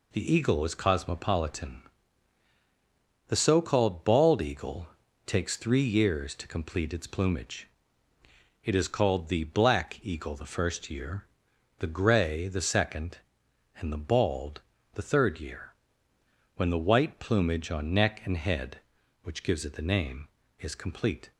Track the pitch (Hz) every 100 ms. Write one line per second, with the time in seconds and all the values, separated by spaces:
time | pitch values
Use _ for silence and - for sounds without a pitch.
0 | _ 107 123 165 131 80 82 - 98 92
1 | - 87 - 92 78 - 67 62 - _
2 | _ _ _ _ _ _ _ _ _ _
3 | _ _ _ 107 - 160 165 131 113 87
4 | - 120 165 135 73 69 - - 80 _
5 | _ _ - 95 90 - 113 131 139 104
6 | 107 76 71 - - 87 78 92 78 82
7 | - - 95 78 58 - - _ _ _
8 | _ _ _ _ _ _ - 95 87 -
9 | 101 92 80 87 78 104 120 110 - -
10 | 107 82 - 76 - - 85 - - 73
11 | 69 98 _ _ _ _ _ _ 85 80
12 | 101 117 82 78 92 92 - 107 85 82
13 | 82 - _ _ _ _ _ - 80 76
14 | 73 120 98 67 73 71 _ _ _ -
15 | - 147 117 78 69 62 - _ _ _
16 | _ _ _ _ _ - 90 85 82 117
17 | 156 - - 107 85 82 80 78 78 98
18 | 107 - - 87 87 76 64 - _ _
19 | _ _ - 78 - 82 73 - 78 98
20 | 73 65 76 _ _ _ 92 - 90 -
21 | 117 82 -